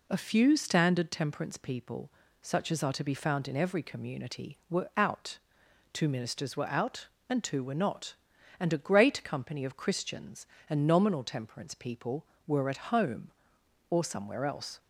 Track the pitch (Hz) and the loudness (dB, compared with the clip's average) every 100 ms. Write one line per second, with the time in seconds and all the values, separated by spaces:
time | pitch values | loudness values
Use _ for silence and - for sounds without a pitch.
0 | _ 190 - 220 254 302 - 180 175 175 | _ -4 2 6 6 6 4 4 6 4
1 | 165 - 147 - 160 - - 123 - 127 | 0 -2 -4 -4 -10 -8 -6 -6 -6 -10
2 | 135 _ _ _ - 175 - 156 143 - | -10 _ _ _ -2 -2 0 -2 -2 -2
3 | 143 135 160 143 139 135 180 185 - 117 | -4 -2 -2 -2 -2 -2 -2 -2 -6 -10
4 | 117 127 123 - 123 - _ 170 - - | -8 -8 -10 -10 -12 -14 _ -2 0 0
5 | 202 - - - _ _ _ _ _ - | 0 -2 -12 -16 _ _ _ _ _ -2
6 | 156 131 120 - 135 - 139 143 226 - | 0 0 -4 -6 -6 -4 -2 -2 -2 -6
7 | - _ _ 254 - 143 127 143 196 - | -18 _ _ -4 -2 -4 -2 0 0 -2
8 | - - _ _ - - 175 151 - 202 | -14 -16 _ _ -20 -4 -2 -2 6 8
9 | 262 - - 143 123 151 131 - - 185 | 8 4 -4 -6 -4 -6 -6 -2 -2 -2
10 | - - 143 - - - - 151 147 170 | -6 -10 -12 -16 -20 -20 -2 2 6 6
11 | 214 160 117 127 110 - - - 123 117 | 6 0 -4 -8 -10 -14 -14 -10 -10 -6
12 | 123 143 _ _ - 147 135 131 - 233 | -6 -6 _ _ -2 0 0 -4 0 0
13 | 165 107 - _ _ _ _ _ _ 170 | 2 -4 -12 _ _ _ _ _ _ -2
14 | 165 101 101 101 143 - - - | 0 -6 -6 -4 -4 -4 -12 -14